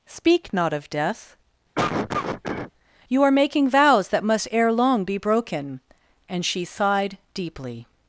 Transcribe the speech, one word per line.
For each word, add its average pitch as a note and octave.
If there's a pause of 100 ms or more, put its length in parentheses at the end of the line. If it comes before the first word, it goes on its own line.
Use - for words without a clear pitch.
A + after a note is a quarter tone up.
"Speak -
not E3+
of D3
death. D#3 (1700)
You C4
are C#4
making C#4
vows C4+
that F3
must G#3+
ere A3+
long A#3+
be G3
broken," F3+ (460)
and F3+
she F3
sighed G3+ (160)
deeply. B2+ (220)